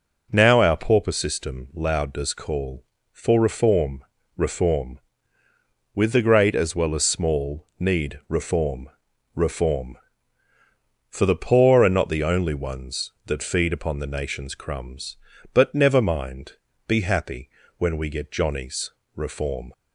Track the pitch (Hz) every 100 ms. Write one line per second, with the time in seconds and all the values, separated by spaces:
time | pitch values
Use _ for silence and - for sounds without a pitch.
0 | _ _ _ 104 113 120 92 80 - 110
1 | - - 76 - 73 65 64 - 78 78
2 | 73 71 69 - - 73 67 65 _ _
3 | _ _ - 117 113 - 117 95 71 67
4 | _ _ _ - 80 - 87 76 64 64
5 | _ _ _ _ _ _ _ _ _ 101
6 | 110 123 110 110 101 78 82 85 82 78
7 | - - 82 76 71 78 _ _ 92 90
8 | 73 71 _ 80 - 87 76 65 67 _
9 | _ _ _ - 82 - 82 69 64 64
10 | _ _ _ _ _ _ _ _ _ _
11 | _ - 95 90 - 123 127 127 101 92
12 | - 80 76 90 82 73 67 65 65 -
13 | - _ - 76 - 90 85 80 85 71
14 | 69 71 71 - 67 - - 69 64 65
15 | - - _ - - 120 139 147 143 135
16 | 101 78 65 65 67 _ _ _ - 113
17 | 92 92 - 64 65 _ _ _ 87 78
18 | 78 73 73 - 80 69 65 - - _
19 | _ - 73 - 73 64 64 - _